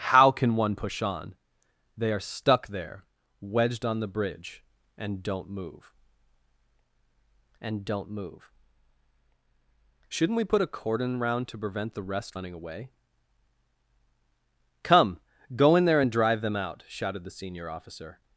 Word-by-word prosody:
"How 130 Hz, +1 st, +10 dB
can 125 Hz, -4 st, +1 dB
one 105 Hz, -2 st, +1 dB
push 100 Hz, 0 st, -6 dB
on? -, -, -5 dB, 0.6 s
They 110 Hz, 0 st, -1 dB
are 105 Hz, -, -1 dB
stuck 95 Hz, -, +2 dB
there, -, -, -10 dB, 0.3 s
wedged 115 Hz, +3 st, 0 dB
on 110 Hz, -1 st, -1 dB
the 110 Hz, -, -3 dB
bridge, 100 Hz, 0 st, -6 dB, 0.3 s
and 100 Hz, -3 st, -7 dB
don't 95 Hz, -2 st, -5 dB
move 95 Hz, -3 st, -12 dB, 1.7 s
and 105 Hz, -3 st, -6 dB
don't 100 Hz, -2 st, -5 dB
move. 100 Hz, -4 st, -11 dB, 1.6 s
Shouldn't 165 Hz, +8 st, 0 dB
we 230 Hz, -, +2 dB
put 210 Hz, 0 st, +2 dB
a -, -, -1 dB
cordon 125 Hz, 0 st, -3 dB
round 120 Hz, +1 st, -1 dB
to -, -, -11 dB
prevent 105 Hz, +1 st, -6 dB
the 105 Hz, -, -8 dB
rest 95 Hz, +1 st, -6 dB
running 90 Hz, -1 st, -10 dB
away?" 85 Hz, +9 st, -12 dB, 1.9 s
"Come, -, -, +6 dB, 0.3 s
go 145 Hz, +5 st, +8 dB
in 180 Hz, 0 st, +6 dB
there 155 Hz, -4 st, +6 dB
and 130 Hz, -3 st, +3 dB
drive 115 Hz, -1 st, +3 dB
them 110 Hz, -2 st, -2 dB
out!" 95 Hz, -4 st, -5 dB
shouted 95 Hz, -1 st, -6 dB
the 95 Hz, -, -12 dB
senior 90 Hz, -4 st, -11 dB
officer. 80 Hz, -, -13 dB
110 Hz, 140 wpm, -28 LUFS, 95-120 Hz, 1.9 s, How